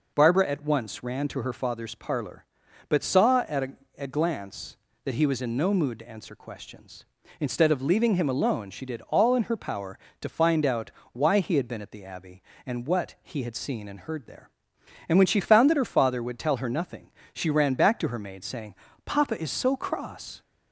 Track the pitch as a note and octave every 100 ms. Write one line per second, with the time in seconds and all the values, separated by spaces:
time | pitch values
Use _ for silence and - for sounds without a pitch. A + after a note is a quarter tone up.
0 | _ - D#3 F3 F#3 C#3+ D3 D3 A2 -
1 | B2 C3 C#3+ C3+ B2 A#2+ B2 A2+ A2+ -
2 | - B2+ G2 - _ _ _ - - D3+
3 | - F#3 A3+ C4 - C#3+ C3+ - _ -
4 | C#3 C#3+ E3 B2+ G2 - - - _ _
5 | - B2 D3 B2 A#2+ A#2+ F3+ G3+ C#3+ A2+
6 | A#2 A2 - G#2+ - G2+ - - - -
7 | - _ _ - D3 - D#3 C#3 C3+ G#3
8 | A3+ F3+ D3+ C3 A3 C#3+ G2+ - B2+ A#2+
9 | - D#3+ A#3 B3+ - A3+ - G#2+ F#2+ F#2+
10 | - _ C#3 - E3 D#3+ C#3+ A#2+ A2 -
11 | - B2 D3 G3+ F3 D#3 A#2+ A2+ G2+ G#2
12 | F#2+ F#2 F#2 F2+ _ - - B2 B2 F3+
13 | C#3+ - - D3+ A#2+ - - A#2 G#2 G2
14 | - D#3 A#2 - - _ _ _ - -
15 | - F3 F#3+ G#3 - G#3+ C#4 D4+ B3 E3
16 | C3 B2 A#2 B2 D#3 B2+ B2 C3 F3+ F#2
17 | - _ - - D#3+ D3+ C#3+ B2+ F3+ A#3
18 | C#3 A#2 G2 F#2+ - B2 G#2+ - - _
19 | - - D4 G3+ D#3+ - B3 C4+ - -
20 | B3+ - - - _ _ _